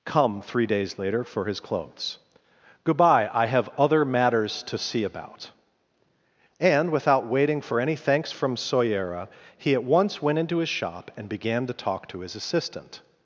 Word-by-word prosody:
Come, 125 -10 +2
three 115 +3 -1
days 100 -4 -2
later, 100 +5 -2
for - - -5
his 105 -3 -4
clothes. - - -6 0.7
"Goodbye! 165 -9 +5
I 115 - +2
have 120 -1 +1
other 150 +2 +5
matters 125 -5 +1
to - - -6
see - - -2
about," - - -9 1.1
and, 165 -1 +4
without 140 -3 +3
waiting 145 +3 +2
for 120 - -2
any 155 +6 0
thanks 145 +1 0
from 135 -4 -2
Soyera, 100 -7 -1 0.3
he 145 - +1
at 130 - +1
once 190 +3 +2
went 150 +1 +1
into 165 +1 -1
his 165 -1 0
shop, 90 - -5
and 105 - -12
began 115 +4 -2
to 125 - -5
talk 95 -5 -5
to 90 - -11
his 90 -1 -10
assistant. - - -5
125 Hz, 170 wpm, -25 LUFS, 105-150 Hz, 1.1 s, Goodbye